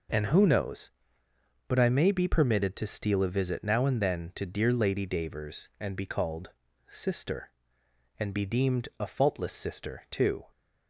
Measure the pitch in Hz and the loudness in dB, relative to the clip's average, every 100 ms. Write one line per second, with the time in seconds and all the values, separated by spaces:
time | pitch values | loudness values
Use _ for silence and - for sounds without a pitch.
0 | - 104 107 160 202 110 64 - - _ | -2 -2 2 4 6 4 2 -10 -14 _
1 | _ _ _ _ _ _ _ 127 120 127 | _ _ _ _ _ _ _ 2 4 4
2 | 180 185 180 - 131 107 95 - 107 - | 2 2 2 4 4 4 0 -2 -8 -4
3 | 107 98 92 98 90 87 101 113 135 123 | 0 2 2 0 -2 -2 0 2 2 2
4 | 98 87 85 - 92 98 113 123 104 98 | 0 -2 -6 -8 -6 0 2 4 2 0
5 | 95 90 80 71 76 - - _ 104 95 | -2 -2 -4 -6 -10 -12 -18 _ -6 -6
6 | 95 - 85 80 92 _ _ _ _ - | -4 -2 -2 -4 -10 _ _ _ _ -6
7 | - 180 - 69 - _ _ _ _ _ | -4 -4 -6 -8 -8 _ _ _ _ _
8 | _ _ 104 98 98 117 131 127 120 _ | _ _ -4 -2 0 2 2 0 -4 _
9 | 101 - 143 - 87 - - - - 67 | -10 2 2 2 -6 -4 -6 -6 -10 -12
10 | _ - 117 - - _ _ _ | _ 0 0 0 -10 _ _ _